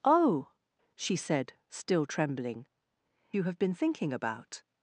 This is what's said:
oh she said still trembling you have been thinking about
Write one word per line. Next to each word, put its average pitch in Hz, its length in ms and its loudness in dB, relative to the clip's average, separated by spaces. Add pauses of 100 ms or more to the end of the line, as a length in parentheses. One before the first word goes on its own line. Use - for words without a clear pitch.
oh 269 440 4 (480)
she - 200 -2
said 139 380 -2 (160)
still 160 380 0
trembling 127 580 -4 (680)
you 196 100 0
have 180 160 -4
been 190 160 2
thinking 302 400 -2
about 113 500 -6 (200)